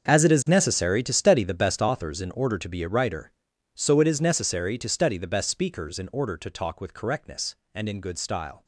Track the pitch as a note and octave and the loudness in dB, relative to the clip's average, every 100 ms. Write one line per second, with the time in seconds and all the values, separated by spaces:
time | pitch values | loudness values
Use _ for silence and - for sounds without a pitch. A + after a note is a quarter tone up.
0 | - D3+ D#3+ D#3 C#3 F#3 D3 - F2 G#2 | 6 6 6 4 4 4 4 0 2 0
1 | B2+ B2 G3+ D#3 F#2 F2+ G2 - A2 B2+ | 0 2 4 4 2 0 0 2 0 0
2 | D#2+ D2+ F#2 A#2 C3 G2 F2 F2+ E2+ A2+ | -6 -6 -8 -4 -2 -2 -4 -6 -2 0
3 | B2 D#2+ - _ _ _ _ - - D3 | -2 -4 -12 _ _ _ _ -6 4 6
4 | D#3 C#3+ E3 - A2 F2+ F2+ A#2+ A2+ - | 6 4 0 0 -2 -2 -2 -4 -6 0
5 | E3 F#2 F2 G2+ - - F#3 - D2+ - | 0 0 -2 -2 -2 -4 -4 -4 -10 -8
6 | F#2 - C3 D#2+ F#2+ - E2+ - F#2+ - | -8 -6 -4 -6 -10 -8 -8 -8 -14 -8
7 | G#2+ D3 - C#2 - - _ G#2 G#2+ G2+ | -6 -6 -8 -10 -10 -12 _ -8 -6 -6
8 | F#2 E2+ - F#2+ D2+ - | -8 -8 -6 -6 -6 -12